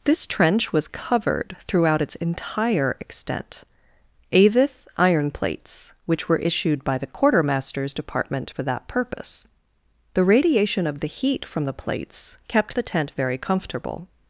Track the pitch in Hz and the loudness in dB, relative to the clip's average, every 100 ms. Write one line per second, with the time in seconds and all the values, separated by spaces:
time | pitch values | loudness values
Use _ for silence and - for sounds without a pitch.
0 | - 311 - - 160 214 - 156 - - | 2 0 0 2 2 2 0 -2 -2 -12
1 | - 240 - 73 - - - 180 165 156 | -2 0 0 -2 -4 -12 -2 2 4 2
2 | 170 - 170 170 - - 233 185 135 - | -2 -2 -4 -4 -6 -4 0 0 0 -4
3 | - - - - - - - _ _ _ | -8 -10 -6 -8 -8 -18 -20 _ _ _
4 | _ _ _ 185 202 233 285 - _ - | _ _ _ 6 8 6 2 0 _ 2
5 | 185 160 147 - - - - - - _ | 4 4 2 -2 -4 -4 -10 -14 -16 _
6 | - 165 - 165 170 - 165 147 143 131 | -4 -2 2 0 2 0 0 0 -2 -4
7 | 135 - 285 220 147 135 - - 139 - | -6 2 4 4 2 -2 -2 -6 -6 -6
8 | - 127 - 135 - - 139 123 - - | -4 -4 -2 -4 -6 -6 -4 -4 -4 -4
9 | - - - - - _ _ _ _ _ | -4 -8 -10 -10 -14 _ _ _ _ _
10 | _ - 185 226 330 247 202 - 165 143 | _ 0 4 4 4 2 2 0 -2 -4
11 | 151 - 262 277 - 160 143 - - - | -8 -2 -2 -2 -4 -4 -4 -4 -6 -6
12 | - - - - - 220 214 - 233 175 | -6 -10 -12 -16 -2 -2 0 -4 -2 -2
13 | 147 - 127 135 - 190 - 127 - - | -2 -2 -4 -4 -2 -2 -2 -8 -8 -10
14 | 180 _ | -12 _